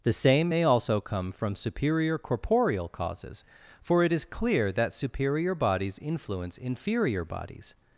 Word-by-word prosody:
The 115 - +3
same 140 +8 +5
may 170 0 +2
also 120 -7 +4
come 95 -2 -5
from 105 0 -4
superior 160 +9 0
corporeal 220 - +1
causes. - - -8 0.4
For 175 0 +3
it 170 0 +3
is 165 - +1
clear 215 - 0
that 115 +3 0
superior 145 +7 -1
bodies 95 - 0
influence 100 - -6
inferior 125 - -2
bodies. - - -10
135 Hz, 145 wpm, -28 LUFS, 100-165 Hz, 0.4 s, same